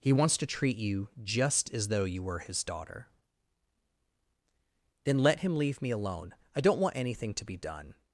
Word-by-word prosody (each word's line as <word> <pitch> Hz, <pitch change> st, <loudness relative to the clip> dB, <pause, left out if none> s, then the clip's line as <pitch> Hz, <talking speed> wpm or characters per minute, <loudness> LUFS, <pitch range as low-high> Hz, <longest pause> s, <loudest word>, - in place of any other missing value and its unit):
He 135 Hz, -, +3 dB
wants 150 Hz, +4 st, +6 dB
to 150 Hz, -, -3 dB
treat 135 Hz, -4 st, 0 dB
you 100 Hz, -2 st, -3 dB
just 125 Hz, +9 st, +2 dB
as 110 Hz, -4 st, -1 dB
though 105 Hz, -2 st, +1 dB
you 95 Hz, -1 st, -4 dB
were 90 Hz, -2 st, -5 dB
his 90 Hz, -1 st, -2 dB
daughter.' -, -, -10 dB, 2.0 s
'Then 140 Hz, -1 st, +3 dB
let 150 Hz, +3 st, +5 dB
him 185 Hz, -4 st, 0 dB
leave 145 Hz, -3 st, 0 dB
me 125 Hz, -2 st, -2 dB
alone. 95 Hz, -4 st, -5 dB, 0.2 s
I -, -, +1 dB
don't 200 Hz, +5 st, +5 dB
want 190 Hz, -6 st, +1 dB
anything 120 Hz, -4 st, -4 dB
to -, -, -4 dB
be 95 Hz, -, -10 dB
done. 75 Hz, -3 st, -11 dB
115 Hz, 185 wpm, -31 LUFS, 95-140 Hz, 2.0 s, wants